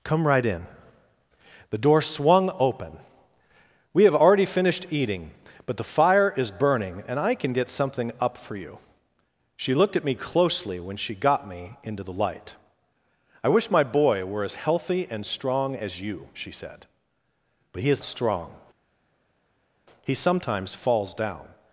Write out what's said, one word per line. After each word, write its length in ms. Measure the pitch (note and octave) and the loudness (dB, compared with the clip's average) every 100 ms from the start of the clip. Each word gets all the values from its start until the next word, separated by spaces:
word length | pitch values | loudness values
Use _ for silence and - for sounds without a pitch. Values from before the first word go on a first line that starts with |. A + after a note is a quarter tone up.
"Come 240 | - D#3 D#3 | -2 0 2
right 180 | C3+ | 2
in." 220 | A#2 E2+ F2 - - _ _ _ _ _ _ - _ | 2 -4 -10 -20 -20 _ _ _ _ _ _ -20 _
The 80 | A2 | 0
door 240 | D3 D3+ | 4 4
swung 500 | D3 - D3 F#3 F#3+ | 2 0 4 6 4
open. 420 | - C3 - E2+ D#2+ - _ _ _ _ _ _ _ _ | 0 0 0 -12 -16 -20 _ _ _ _ _ _ _ _
"We 100 | E3 | 4
have 120 | G3+ | 6
already 300 | C#3+ E3 G3+ | 10 8 8
finished 420 | F#3+ F3+ F#3 E3 - | 4 2 2 0 -4
eating, 420 | D3+ A2 F#2 D#2 - - - | -2 -2 -4 -8 -18 -20 -14
but 120 | - A2+ | -8 -8
the 60 | |
fire 500 | - - E3+ G3 G3 | -2 2 4 6 2
is 160 | F#3+ A#2 | 0 -4
burning 520 | F#2 C#3+ B2+ F#2+ F2 - | 0 2 2 -2 -8 -8
and 120 | B2+ | -4
I 160 | F#3 | -2
can 180 | B3+ C3+ | -2 -2
get 160 | B2+ B2 | -2 -4
something 420 | - C#3 - A#2 - | -2 -4 -2 -6 -2
up 180 | B2 - | -4 -4
for 180 | - | -12
you." 240 | G#2 D#2+ G2 _ _ _ _ _ _ _ | -12 -12 -16 _ _ _ _ _ _ _
She 200 | - - | -8 -2
looked 200 | C3 G3 | 2 2
at 100 | F3+ | 2
me 100 | D3+ | -2
closely 640 | A#2+ - E3 F3 - G#2 F2+ | -4 -2 0 2 0 -6 -8
when 180 | F2 G#2 | -10 -8
she 160 | - | -8
got 340 | G2+ C#3 C#3+ G2+ | 0 0 0 -4
me 300 | F2+ F2 B2 | -14 -14 -14
into 200 | A2+ G2+ | -10 -10
the 100 | F#2 | -8
light. 420 | F2+ G2+ D#2+ - - _ _ _ _ _ _ _ _ | -4 -4 -4 -16 -20 _ _ _ _ _ _ _ _
"I 60 | A#2+ | 0
wish 220 | G3+ - | 0 2
my 120 | F3 | 2
boy 420 | C3+ C#3+ D3 G2+ | 2 2 2 2
were 180 | F#2 G#2 | -4 -6
as 120 | G2 | -6
healthy 520 | - D3+ E3+ - F3+ F3 | -4 -2 -2 -2 -6 -4
and 160 | A2 | -8
strong 500 | G#2 - C3 C3+ C3+ | -8 -6 -4 -2 -4
as 260 | B2+ G#2 F2 | -6 -8 -8
you," 280 | G2+ F2 C2+ | -10 -10 -14
she 180 | - - | -16 -14
said. 360 | - D#2 D#2 - _ _ _ _ _ _ _ _ | -12 -14 -16 -20 _ _ _ _ _ _ _ _
"But 120 | - | -4
he 60 | C3+ | 0
is 120 | C#3 | 0
strong. 520 | - - A#2+ F#2 D#2+ - _ _ _ _ _ _ _ _ _ _ _ _ _ _ | -2 -2 -2 -2 -6 -18 _ _ _ _ _ _ _ _ _ _ _ _ _ _
He 100 | - | -6
sometimes 600 | C3+ F3+ F3+ C#3 G2+ F#2 | -2 0 0 -2 -4 -6
falls 400 | - B2+ A#2 G2 | -6 -2 -2 -2
down. 320 | - A2 F2 - - _ | -6 -8 -8 -16 -20 _